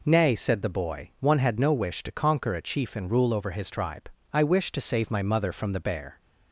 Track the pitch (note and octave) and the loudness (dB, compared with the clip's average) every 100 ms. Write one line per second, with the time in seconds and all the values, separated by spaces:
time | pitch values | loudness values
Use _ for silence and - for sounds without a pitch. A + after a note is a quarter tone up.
0 | D3 E3 D#3 A2+ - A2 G#2 F2+ E2+ D2+ | 4 6 6 2 0 0 0 -2 -2 -4
1 | - _ C3+ D3+ B2+ A2 C#3+ C#3 F#2 - | -10 _ 2 4 2 2 2 2 0 -4
2 | - - D3+ D3+ A#2 E2+ - D3 B2 G#2+ | -8 -2 0 0 -2 -4 -4 -4 -4 -6
3 | F#2 A#2+ B2 A2 G2 F2+ F#2+ - F2 D2 | 0 2 2 0 -4 -6 -6 -4 -4 -6
4 | - - _ D3+ D3+ F#3+ - - - A#2 | -16 -20 _ 0 2 2 0 -4 -2 -2
5 | A2 G#2+ G2 A2 G2 - G#2 F#2+ G2+ E2 | 0 -2 0 0 0 -4 -4 -2 -4 -6
6 | C#2+ - _ _ _ | -8 -18 _ _ _